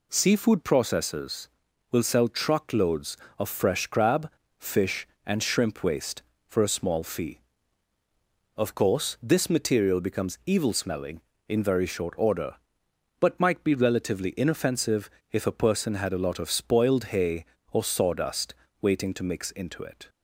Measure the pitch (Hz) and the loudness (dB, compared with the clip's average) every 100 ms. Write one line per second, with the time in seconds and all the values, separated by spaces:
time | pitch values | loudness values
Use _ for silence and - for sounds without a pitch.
0 | _ - 185 208 - 208 - 143 110 92 | _ 0 4 4 4 2 4 2 2 -2
1 | - 80 67 - - _ _ _ _ 123 | -2 -8 -8 -12 -16 _ _ _ _ 0
2 | 117 123 120 - - 156 - 117 90 78 | 4 2 2 0 0 0 0 0 2 0
3 | 71 - - - 98 - 104 87 - 120 | -6 -14 -18 -8 -8 0 0 0 -2 0
4 | 110 147 156 _ _ _ - 113 95 - | 2 0 -4 _ _ _ -2 0 0 -4
5 | - _ - 107 - - 113 - 90 73 | -10 _ -6 -4 0 0 0 0 -2 -2
6 | - - _ _ _ 113 104 - 95 82 | -6 -12 _ _ _ 0 0 0 -2 -2
7 | 80 - 80 - _ _ _ _ _ _ | -4 -8 -8 -10 _ _ _ _ _ _
8 | _ _ _ _ _ - 107 - 101 131 | _ _ _ _ _ -6 -6 2 2 2
9 | - - 117 175 - 160 - 123 98 92 | -2 -8 0 2 2 -2 2 2 4 2
10 | 92 - 95 - - 190 139 95 95 76 | 0 -4 -6 -6 -2 0 2 -2 -4 -6
11 | 69 85 _ _ _ 107 101 92 90 - | -8 -14 _ _ _ -2 2 2 0 -4
12 | 85 - 110 87 69 - _ _ _ _ | -8 0 0 0 -4 -10 _ _ _ _
13 | _ _ 175 - 180 165 156 135 120 120 | _ _ 0 2 0 0 0 2 4 2
14 | - 98 95 - 139 160 135 123 - 107 | 0 -4 -4 0 0 0 -2 -2 -2 -2
15 | - _ _ 110 - - 113 104 113 101 | -4 _ _ -2 -2 2 2 2 -2 -2
16 | 98 92 92 87 85 - - 117 123 131 | -2 0 -2 -4 -4 -6 2 4 4 2
17 | - 98 87 82 - _ _ 113 - - | 0 0 0 -2 -10 _ _ -4 -2 0
18 | 92 80 71 - - - _ _ 104 95 | 0 0 -4 -6 -8 -12 _ _ 0 0
19 | 98 92 92 82 - - 90 - - - | -4 -6 -6 -6 -8 -10 -12 -10 -14 -16
20 | - _ | -20 _